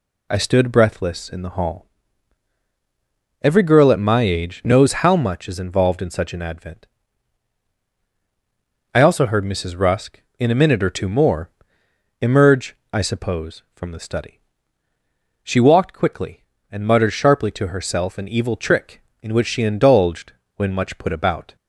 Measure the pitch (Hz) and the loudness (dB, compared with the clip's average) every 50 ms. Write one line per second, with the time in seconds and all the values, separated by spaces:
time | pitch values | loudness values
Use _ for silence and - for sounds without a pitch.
0 | _ _ _ _ _ _ 104 104 - - - 127 127 123 117 120 110 110 - - | _ _ _ _ _ _ -6 -6 -2 2 2 2 2 4 4 4 4 4 0 -6
1 | 95 87 85 - - - - 90 90 87 - 92 90 82 82 - _ _ _ _ | -8 -8 -8 -10 -14 -14 -12 -12 -12 -10 -6 -6 -6 -6 -6 -10 _ _ _ _
2 | _ _ _ _ _ _ _ _ _ _ _ _ _ _ _ _ _ _ _ _ | _ _ _ _ _ _ _ _ _ _ _ _ _ _ _ _ _ _ _ _
3 | _ _ _ _ _ _ _ _ - 147 151 214 196 156 156 156 143 135 113 90 | _ _ _ _ _ _ _ _ -2 2 2 2 2 6 6 6 6 6 4 2
4 | 101 104 110 123 120 98 87 82 85 87 - - - 113 120 131 139 131 - - | 2 0 2 2 2 0 0 -2 -4 -8 -10 -8 0 2 4 4 4 4 2 0
5 | - 170 190 175 127 95 90 - - - 92 90 92 90 87 95 92 90 90 - | 0 2 2 2 0 -2 -4 -6 -10 -12 -10 -10 -10 -4 0 2 2 2 0 -2
6 | 98 87 - - 87 - - 87 85 82 80 78 _ 82 82 _ _ _ _ _ | -8 -8 -6 -6 -6 -6 -6 -10 -8 -10 -10 -12 _ -18 -18 _ _ _ _ _
7 | _ _ _ _ _ _ _ _ _ _ _ _ _ _ _ _ _ _ _ _ | _ _ _ _ _ _ _ _ _ _ _ _ _ _ _ _ _ _ _ _
8 | _ _ _ _ _ _ _ _ _ _ _ _ _ _ _ _ _ _ _ 117 | _ _ _ _ _ _ _ _ _ _ _ _ _ _ _ _ _ _ _ 4
9 | 139 170 180 - 143 104 110 104 98 98 98 - - 90 87 87 98 90 92 101 | 4 4 4 2 -2 0 0 -4 -2 -4 -8 -8 -8 -10 -4 0 0 0 0 -2
10 | - - _ _ _ _ _ _ 123 117 117 127 156 156 131 95 98 90 _ - | -6 -18 _ _ _ _ _ _ -4 -2 0 2 2 2 2 0 -2 -4 _ -4
11 | - 92 98 131 156 135 92 76 82 _ _ _ _ _ _ _ _ _ _ _ | -8 -4 0 0 0 0 0 -2 -8 _ _ _ _ _ _ _ _ _ _ _
12 | _ _ _ _ 117 117 127 139 143 143 139 127 - - _ _ _ _ - 107 | _ _ _ _ -4 0 4 6 6 6 4 4 0 -14 _ _ _ _ -6 -6
13 | 95 - - - - 104 90 82 80 82 - - _ _ _ _ 90 87 85 82 | -4 -4 -6 -8 -6 -6 -6 -6 -8 -10 -16 -20 _ _ _ _ -12 -12 -12 -16
14 | - - - 82 - - _ _ _ _ _ _ _ _ _ _ _ _ _ _ | -14 -10 -10 -10 -10 -12 _ _ _ _ _ _ _ _ _ _ _ _ _ _
15 | _ _ _ _ _ _ _ _ _ - - 123 117 139 156 185 180 - _ _ | _ _ _ _ _ _ _ _ _ -2 0 4 6 6 6 4 2 -2 _ _
16 | - 156 _ - 92 85 85 _ _ _ _ _ _ _ 101 104 104 107 113 113 | -4 -4 _ -6 -12 -12 -12 _ _ _ _ _ _ _ -12 -6 0 2 2 4
17 | 113 107 - - - 143 143 - - 104 - - 104 90 95 95 - - - 87 | 2 0 -2 0 2 2 2 2 -2 -8 -6 -6 -10 -8 -8 -10 -8 -6 -4 -4
18 | 90 92 - - 98 98 110 117 117 123 110 - - - 180 - _ _ - _ | -4 -4 -8 -10 -12 -4 -4 -4 -2 -2 -6 -6 -2 -2 -2 -2 _ _ -20 _
19 | _ _ _ _ - 107 110 117 113 - - - 113 107 104 101 135 139 131 104 | _ _ _ _ -10 -2 -2 -2 -2 -2 -4 -4 -4 -4 0 2 4 4 6 4
20 | 90 87 82 - - - _ _ _ _ _ - 101 95 95 95 92 - - _ | 4 0 -4 -8 -18 -20 _ _ _ _ _ -6 -6 -4 -4 -4 -6 -6 -8 _
21 | - - 90 80 98 92 85 85 - - _ _ _ | -8 -8 -6 -2 -2 -4 -4 -4 -12 -20 _ _ _